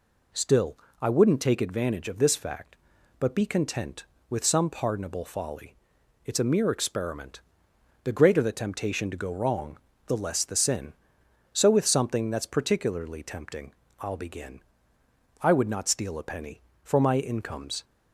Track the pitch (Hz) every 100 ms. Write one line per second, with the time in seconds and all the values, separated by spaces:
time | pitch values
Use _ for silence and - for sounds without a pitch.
0 | _ _ _ - - 127 82 - _ _
1 | 117 123 220 135 139 117 95 98 123 104
2 | - 98 143 - 82 73 - _ _ _
3 | _ _ 127 196 208 180 147 - 78 -
4 | - _ _ 117 - 160 170 - 120 104
5 | 95 90 82 101 80 73 80 _ _ _
6 | _ _ - 123 120 175 214 113 - 107
7 | 87 76 67 - _ _ _ _ _ _
8 | - 110 165 180 113 - 107 95 107 -
9 | 101 90 95 90 123 104 76 73 _ _
10 | - 120 98 - - 95 - 113 71 -
11 | _ _ _ _ _ - 208 220 - 139
12 | 120 117 113 113 - - - 208 113 87
13 | 82 80 - 85 73 78 69 _ _ _
14 | 101 92 87 80 71 65 _ _ _ _
15 | _ _ _ _ 156 165 107 101 - -
16 | 101 80 - 85 76 - _ _ - 143
17 | 135 131 - 117 - 71 69 - _ _
18 | _